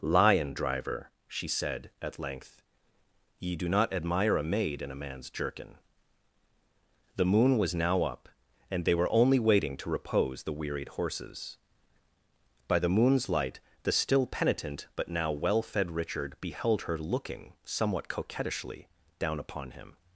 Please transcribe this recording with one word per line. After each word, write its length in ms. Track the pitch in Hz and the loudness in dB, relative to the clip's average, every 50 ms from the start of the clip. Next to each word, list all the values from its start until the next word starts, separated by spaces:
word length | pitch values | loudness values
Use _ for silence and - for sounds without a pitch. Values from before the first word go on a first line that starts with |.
| - | 2
"Lion 520 | 78 85 90 101 107 101 85 73 69 67 | 4 6 8 8 8 6 4 2 -2 -4
driver," 560 | - 73 65 67 65 65 67 62 60 - - _ _ _ | -4 -2 -2 -2 -4 -4 -6 -6 -6 -8 -12 _ _ _
she 200 | _ - - - | _ -10 -8 -6
said, 440 | 78 - - - 73 67 65 65 - _ _ | -6 -4 -4 -2 -4 -4 -6 -8 -14 _ _
at 160 | - 76 - | -8 -8 -6
length, 420 | - 76 69 67 64 - - - _ _ _ _ _ _ _ _ _ _ _ _ _ _ _ _ | -6 -6 -6 -6 -8 -12 -18 -20 _ _ _ _ _ _ _ _ _ _ _ _ _ _ _ _
"ye 180 | _ 92 90 87 | _ -6 -4 -4
do 140 | 80 87 85 | -2 0 2
not 240 | 92 101 113 - 87 | 2 2 2 2 -2
admire 420 | 90 82 85 87 92 101 110 95 | -4 -2 0 0 2 2 2 2
a 80 | 78 76 | 2 2
maid 380 | 80 92 113 104 80 71 69 | 0 -2 0 -2 -2 -4 -6
in 80 | 71 69 | -8 -8
a 60 | 67 | -8
man's 340 | 69 71 69 67 65 62 - | -8 -8 -10 -10 -12 -14 -12
jerkin?" 480 | - - 76 67 - - 57 52 53 - _ _ _ _ _ _ _ _ _ _ _ _ _ _ _ _ _ _ _ _ _ _ _ _ _ _ _ | -8 -6 -6 -6 -6 -8 -14 -14 -16 -20 _ _ _ _ _ _ _ _ _ _ _ _ _ _ _ _ _ _ _ _ _ _ _ _ _ _ _
The 80 | - 90 | 0 2
moon 340 | 92 98 110 120 131 131 113 | 4 6 6 6 6 4 4
was 160 | 98 80 87 | 2 0 0
now 260 | 82 82 87 92 92 | 0 2 2 2 2
up; 260 | 82 69 62 - _ - _ _ _ _ _ _ _ _ | 2 0 -2 -8 _ -20 _ _ _ _ _ _ _ _
and 120 | 95 90 82 | -4 0 2
they 120 | 90 87 | 2 4
were 160 | 85 87 - | 4 2 4
only 260 | - 113 120 131 135 | 4 4 6 6 4
waiting 400 | 131 110 110 107 101 76 71 67 | 4 6 6 6 6 4 0 -6
to 140 | 67 - 82 | -6 -2 -2
repose 500 | 80 76 _ - - 104 80 65 65 64 | -2 -2 _ 0 2 2 2 2 -2 -6
the 120 | - 80 76 | -6 -6 -6
wearied 360 | 76 78 73 71 71 69 - | -4 -4 -4 -4 -6 -6 -8
horses. 680 | - - 87 80 - - 57 52 50 - - - - _ _ _ _ _ _ _ _ _ _ _ _ _ _ _ _ _ _ _ _ _ _ | -6 -4 -4 -4 -4 -8 -10 -10 -12 -12 -12 -12 -14 _ _ _ _ _ _ _ _ _ _ _ _ _ _ _ _ _ _ _ _ _ _
By 120 | - 92 87 | 0 2 2
the 100 | - 85 | 4 4
moon's 400 | 92 107 117 131 135 131 - - | 4 6 6 6 4 4 2 0
light, 300 | 87 76 69 65 - - _ _ _ _ _ | 0 0 0 -2 -6 -12 _ _ _ _ _
the 80 | 101 | 0
still 340 | - - - - 135 139 131 | 0 0 2 4 2 2 2
penitent 600 | - - - 170 147 104 - - 76 71 - - _ _ | 0 -2 0 0 0 0 0 -4 -6 -8 -8 -10 _ _
but 120 | - 78 | -6 -4
now 240 | - 85 85 82 78 | -2 -2 -2 0 -2
well 300 | 76 71 80 90 104 113 | -2 0 0 2 2 0
fed 300 | 110 - - 104 95 87 | 0 -2 -2 -2 -2 0
Richard 440 | 82 80 82 - - 78 71 71 71 _ | -2 -4 -4 -2 -4 -6 -6 -6 -8 _
beheld 420 | - 87 - - - 117 110 101 - | -8 -8 -6 -2 0 0 0 0 0
her 140 | - 85 | -4 -4
looking 560 | 78 78 82 107 135 - - - 53 - - - _ _ | -4 -2 -2 -2 -4 -4 -6 -10 -10 -12 -18 -20 _ _
somewhat 440 | - - - 110 104 98 82 - | -8 -2 0 0 0 0 -2 -4
coquettishly 840 | _ - - 80 - - - - - - - - 64 - - - _ _ _ _ _ _ _ | _ -6 -6 -6 -6 -6 -6 -4 -4 -4 -6 -8 -10 -12 -12 -14 _ _ _ _ _ _ _
down 200 | - 80 78 73 | -2 -2 -2 -4
upon 300 | - - - 76 67 64 | -6 -8 -10 -10 -10 -10
him. 280 | 57 62 50 50 50 _ _ _ _ | -12 -14 -16 -16 -20 _ _ _ _